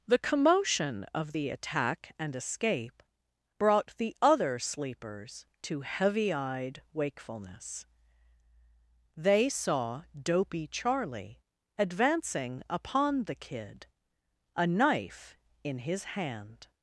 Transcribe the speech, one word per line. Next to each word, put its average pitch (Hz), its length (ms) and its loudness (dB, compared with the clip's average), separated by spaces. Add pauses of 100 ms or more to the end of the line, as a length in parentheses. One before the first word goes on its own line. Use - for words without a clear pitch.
The 240 120 6
commotion 277 840 4 (100)
of 151 180 -2
the 151 180 -2
attack - 680 -2
and 151 180 -4
escape 135 680 -4 (560)
brought 208 380 4
the 226 240 -4
other 226 360 6
sleepers 117 880 -8 (180)
to 151 180 -4
heavy 202 520 0
eyed 131 480 -4 (120)
wakefulness. 113 920 -6 (1300)
They 202 320 4
saw 135 540 -2 (160)
Dopey 170 480 0
Charlie 175 760 -4 (360)
advancing 175 920 0
upon 269 560 0
the 143 100 -6
Kid, 110 520 -12 (680)
a 175 100 2
knife 175 720 0 (260)
in 135 160 -4
his 170 260 -4
hand. 113 640 -8 (140)